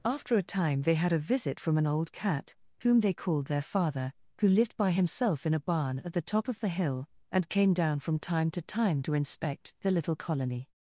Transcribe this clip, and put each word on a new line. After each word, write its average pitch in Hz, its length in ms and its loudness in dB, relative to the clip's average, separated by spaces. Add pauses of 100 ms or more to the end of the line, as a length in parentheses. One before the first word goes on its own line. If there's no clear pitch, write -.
After 254 320 -2
a 202 60 4
time 160 400 0
they 160 140 4
had 170 180 0
a 165 60 2
visit 156 400 -2
from 156 180 2
an 156 80 2
old 151 300 -2
cat, - 420 -4 (280)
whom 240 180 6
they 196 120 2
called 151 340 -2
their 147 140 0
father, 143 520 -2 (260)
who 214 80 4
lived 202 300 2
by 196 140 2
himself 180 540 0
in 156 80 2
a 156 60 0
barn 139 460 -2
at 170 80 -8
the - 80 0
top - 260 -2
of 240 140 -6
the 208 80 0
hill, 151 360 -2 (280)
and 185 160 0
came 196 240 2
down 160 260 0
from 156 180 -2
time 160 340 -2
to 170 100 -6
time 185 400 0
to 147 120 -2
inspect - 680 -4
the 196 100 0
little 170 240 0
colony. 131 540 -4 (200)